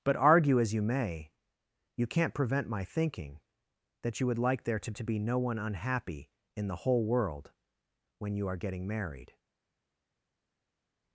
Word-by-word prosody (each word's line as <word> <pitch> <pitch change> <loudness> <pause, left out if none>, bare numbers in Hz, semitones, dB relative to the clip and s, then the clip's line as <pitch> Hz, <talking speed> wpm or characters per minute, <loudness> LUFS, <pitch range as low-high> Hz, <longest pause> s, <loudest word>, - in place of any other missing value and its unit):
But 140 0 +3
argue 145 -2 +8
as 115 -3 +2
you 110 - +1
may, 105 - -2 0.6
you 120 - 0
can't 165 +7 +1
prevent 140 0 0
my 105 -4 -3
thinking 90 - -4 0.6
that 120 -2 -3
you 130 - +1
would 120 -1 0
like 125 0 +1
there 115 -2 -1
to 115 - -7
to 110 +2 -8
be 110 -1 -2
no 120 +4 0
one 120 -3 -1
unhappy 105 - -4 0.2
in 105 -1 -4
the 95 -3 -4
whole 120 +3 +2
world 105 - -1 0.7
when 105 0 -4
you 100 -1 -2
are 95 0 -3
getting 95 0 -5
married. 90 - -6
110 Hz, 160 wpm, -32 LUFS, 95-125 Hz, 0.7 s, argue